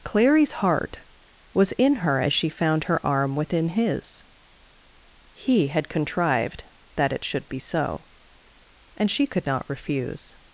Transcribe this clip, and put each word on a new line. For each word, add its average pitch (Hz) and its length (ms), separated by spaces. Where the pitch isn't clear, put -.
Clary's 277 500
heart - 520
was 196 200
in 269 240
her 156 220
as 127 140
she - 160
found 160 360
her - 200
arm 139 300
within 160 340
his. 185 540
He 220 340
had 151 220
contrived 147 760
that 139 180
it - 100
should - 240
be 131 120
so, 135 460
and 214 140
she 285 160
could - 200
not 135 220
refuse. - 680